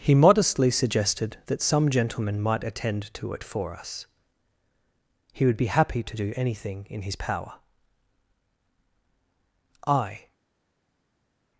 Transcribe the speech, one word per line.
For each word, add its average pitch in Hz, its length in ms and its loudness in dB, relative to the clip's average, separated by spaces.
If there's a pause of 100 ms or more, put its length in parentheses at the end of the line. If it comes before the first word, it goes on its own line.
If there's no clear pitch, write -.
He 143 120 6
modestly 147 560 6
suggested 110 760 -2
that - 140 -4
some 151 280 2
gentleman 113 500 0
might 110 240 0
attend 104 520 -4
to 98 180 -6
it 90 100 -8
for 87 320 -6
us. - 320 -14 (1300)
He - 120 0
would 120 120 4
be 127 80 0
happy 123 380 0
to - 140 -10
do 104 200 -2
anything 104 520 -6
in 110 120 -10
his 101 160 -8
power. - 400 -6 (2250)
I 117 400 -2 (1300)